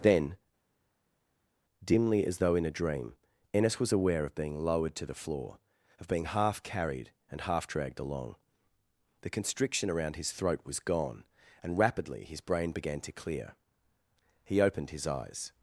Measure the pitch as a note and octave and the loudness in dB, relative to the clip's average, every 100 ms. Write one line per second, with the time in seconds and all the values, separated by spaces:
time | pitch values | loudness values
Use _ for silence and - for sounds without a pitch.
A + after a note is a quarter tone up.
0 | G#2+ F2+ D2 F#2+ _ _ _ _ _ _ | 8 6 2 -6 _ _ _ _ _ _
1 | _ _ _ _ _ _ _ _ F#2 A2 | _ _ _ _ _ _ _ _ 4 4
2 | A#2 G#2+ - F2+ F2+ F2 D#2+ D2 E2+ C#2+ | 6 4 2 2 2 4 0 -2 -2 -2
3 | A#1 - _ _ _ G2+ A2+ - B2 G2+ | -6 -14 _ _ _ 2 2 2 2 4
4 | F#2 E2 D2 - D2+ D2 D#2+ E2 D#2+ - | 4 2 -2 -4 -4 -2 0 0 0 -4
5 | C2+ C2+ - D2 G1+ G1+ _ _ _ _ | -10 -8 -6 -6 -6 -14 _ _ _ _
6 | E2 F2 D#2+ G#2 G#2+ G2+ - G2 D#2+ C2 | -2 -2 0 2 2 0 -6 -4 -2 -4
7 | A1 _ _ D2+ - E2+ - D#2 C2+ - | -10 _ _ -8 -2 -2 -2 -4 -4 -6
8 | C#2 C#2 A#1+ - _ _ _ _ _ _ | -6 -6 -8 -12 _ _ _ _ _ _
9 | _ _ F2 - G2+ - C3 - G2 E2 | _ _ -6 -4 -4 -2 0 0 0 0
10 | D#2 D#2+ D2+ - F#2 D2 - C2 - E2+ | -2 -4 -8 0 0 0 -4 -6 0 0
11 | C#2 G#1+ - _ - - F2 F2 G#2+ - | 0 -6 -18 _ -20 -10 -4 2 2 2
12 | D2 A#1+ G1+ D#2 - E2+ E2+ D#2+ D#2 D2 | -8 -10 -10 -14 -2 0 0 -4 -4 -6
13 | - - - D2 A1+ - _ _ _ _ | -8 -10 -6 -6 -8 -16 _ _ _ _
14 | _ _ _ _ - G2 G2+ - C#2+ D#2 | _ _ _ _ 0 4 6 4 -6 -4
15 | D#2 C#2 G1+ - - _ | -2 -2 -4 -10 -12 _